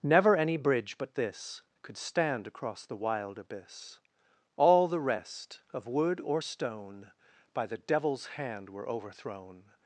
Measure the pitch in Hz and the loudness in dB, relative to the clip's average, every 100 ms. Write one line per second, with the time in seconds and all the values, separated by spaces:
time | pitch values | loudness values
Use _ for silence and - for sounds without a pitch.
0 | 143 165 208 185 156 165 139 127 101 - | 8 8 8 4 2 2 2 2 0 -10
1 | 135 - 113 - - - _ _ - 104 | -8 -2 -4 -4 -14 -16 _ _ -18 -14
2 | - - 156 123 101 - 123 101 - 107 | -4 0 0 0 -6 -8 -8 -8 -10 -4
3 | 110 110 101 101 92 101 85 - - - | -2 -2 -4 -10 -12 -14 -14 -18 -18 -20
4 | _ _ _ _ _ - 170 180 180 170 | _ _ _ _ _ 4 8 8 6 0
5 | 135 107 - - - - _ 131 120 131 | 0 0 -2 -16 -16 -18 _ -10 -2 0
6 | 165 180 - 151 - - 131 110 101 101 | 0 0 -2 -4 -4 -6 -6 -6 -14 -16
7 | 98 _ _ _ _ 135 107 113 - 151 | -20 _ _ _ _ -6 -4 -6 0 2
8 | 147 131 - - 135 104 95 98 - 117 | 2 -2 -8 -8 -6 -8 -10 -10 -6 -6
9 | 101 95 117 98 95 92 101 _ | -8 -12 -10 -10 -14 -18 -20 _